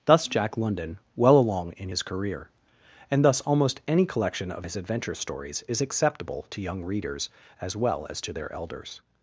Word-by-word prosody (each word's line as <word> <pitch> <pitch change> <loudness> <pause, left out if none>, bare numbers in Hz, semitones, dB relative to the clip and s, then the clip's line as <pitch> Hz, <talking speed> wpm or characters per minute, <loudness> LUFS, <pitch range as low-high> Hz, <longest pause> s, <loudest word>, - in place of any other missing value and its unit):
Thus 160 +2 +8
Jack 110 +1 -1
London, 100 -7 -3 0.2
well 130 +4 +9
along 95 -9 +2
in 95 -1 -9
his 95 0 -1
career. 95 0 -6 0.6
And 140 +1 +4
thus 135 -1 +7
almost 145 -3 +2
any 170 +5 +5
collection 110 - -2
of 85 0 -9
his 90 +4 -7
adventure 110 +5 -4
stories 70 +1 -6
is 120 -2 0
acceptable 150 +2 -1
to 105 - -7
young 95 0 -5
readers 90 -6 -4 0.3
as - - -5
well - - 0
as - - -5
to - - -5
their - - -8
elders. - - -10
105 Hz, 180 wpm, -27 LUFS, 90-140 Hz, 0.6 s, well